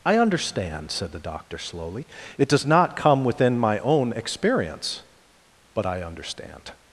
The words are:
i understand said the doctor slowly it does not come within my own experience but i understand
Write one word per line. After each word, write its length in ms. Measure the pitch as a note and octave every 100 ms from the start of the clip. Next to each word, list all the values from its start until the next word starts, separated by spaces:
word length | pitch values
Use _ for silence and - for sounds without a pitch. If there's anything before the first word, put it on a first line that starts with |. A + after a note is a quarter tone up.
i 120 | E3 A3
understand 720 | A#3 F3 - - F2+ D#2 D2+
said 200 | - F2+
the 80 | E2
doctor 380 | D#2 D#2 - D#2+
slowly 500 | - F2 E2 G#2 - - - -
it 100 | C#3
does 180 | C#3+ C3+
not 300 | D#3+ E3+ -
come 280 | D3+ C3+
within 340 | B2+ - B2 A#2+
my 200 | A2+ G#2
own 320 | B2 D#3 B2
experience 920 | A2+ - - G#3+ B3 E2+ D2 - - - _ _ _ _ _ _
but 100 | - F#2+
i 160 | F#2
understand 720 | E2+ E2 D#2 - - D2+ - - _